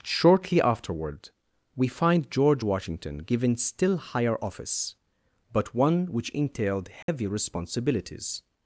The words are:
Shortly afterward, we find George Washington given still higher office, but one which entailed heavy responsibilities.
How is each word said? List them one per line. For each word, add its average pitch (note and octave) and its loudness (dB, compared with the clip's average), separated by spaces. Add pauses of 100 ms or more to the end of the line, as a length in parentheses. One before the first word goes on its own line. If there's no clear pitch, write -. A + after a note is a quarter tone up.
Shortly F3+ 4
afterward, D#2+ -2 (460)
we B2+ 2
find E3+ 2
George C#3 2
Washington F#2 -4
given A#2+ 0
still F#3 0
higher A#2+ -2
office, - -8 (560)
but - 0
one D#3+ 4
which A#2 -2
entailed G2 -2
heavy C3 -4
responsibilities. G#2 -4 (240)